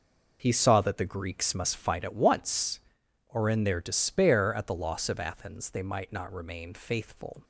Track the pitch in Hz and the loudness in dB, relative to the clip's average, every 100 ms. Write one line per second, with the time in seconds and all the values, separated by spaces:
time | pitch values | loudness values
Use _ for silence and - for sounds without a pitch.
0 | _ _ _ _ 127 117 - 107 101 - | _ _ _ _ 0 4 6 6 6 -2
1 | 98 98 95 - - 95 87 - - 87 | -4 -4 -6 -4 -4 -2 -4 -2 -2 -2
2 | 95 101 180 - - - - - _ _ | -4 2 2 2 -2 -4 -4 -8 _ _
3 | _ _ _ 113 110 110 101 87 - - | _ _ _ -2 0 2 2 0 -2 -2
4 | - - 190 113 98 107 - 85 82 82 | 0 4 6 6 4 -2 -4 -4 -2 -4
5 | - 101 82 - 92 92 - 117 95 98 | -4 -4 -6 -8 -14 -12 -8 -6 -6 -6
6 | 92 101 90 92 85 85 85 - - 117 | -6 -8 -8 -10 -10 -10 -12 -14 -4 -4
7 | - - - - | -4 -14 -14 -12